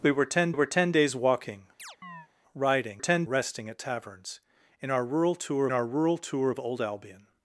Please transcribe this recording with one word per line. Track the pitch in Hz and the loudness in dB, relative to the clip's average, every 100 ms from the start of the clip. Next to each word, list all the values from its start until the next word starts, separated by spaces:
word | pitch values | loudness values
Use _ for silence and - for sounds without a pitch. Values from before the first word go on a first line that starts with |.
We | 156 | 4
were | 139 | 2
ten | 135 175 170 | 2 2 2
were | 156 143 | 2 2
ten | 180 175 | 2 4
days | 165 147 | 4 4
walking, | 127 127 127 - 101 95 _ - - - 960 - _ _ | 2 2 2 -2 -12 -18 _ -20 -18 -18 -18 -20 _ _
riding | 139 135 135 113 101 | -2 0 2 -2 -6
ten | - 175 165 | 0 0 2
resting | 131 123 - 110 | 0 -2 -8 -12
at | 110 | -10
taverns, | 135 120 107 95 92 - _ _ _ _ | -6 -6 -8 -16 -16 -16 _ _ _ _
in | 135 | -2
our | 131 | 0
rural | 123 151 170 170 | 2 2 2 0
tour | - 143 135 | -2 0 2
our | 127 117 | 2 0
rural | 139 165 165 | 2 2 0
tour | - 139 131 | -2 0 0
of | 127 | 0
Old | 120 123 | -4 -2
Albion. | 110 104 101 95 104 _ | -4 -4 -12 -20 _ _